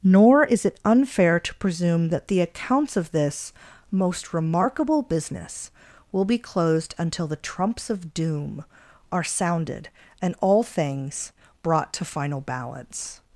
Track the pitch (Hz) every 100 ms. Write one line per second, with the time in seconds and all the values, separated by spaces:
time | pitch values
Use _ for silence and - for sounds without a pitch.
0 | 190 190 220 277 302 233 190 - 208 240
1 | 269 - 170 170 - - 196 170 175 170
2 | 165 170 - 190 170 - - 262 294 202
3 | 165 160 147 - - - - - _ 190
4 | 185 175 - 170 160 170 247 - 311 302
5 | 254 165 - - - - - _ - -
6 | _ 190 196 240 - 190 165 160 - -
7 | 170 - 160 151 - - 190 233 - 208
8 | 170 160 160 151 143 139 - _ _ _
9 | _ 180 160 - 175 170 165 - - _
10 | - _ 180 - 190 208 240 - 143 139
11 | 135 - - _ _ _ - 160 - -
12 | 175 156 143 143 139 127 123 127 - -
13 | - - _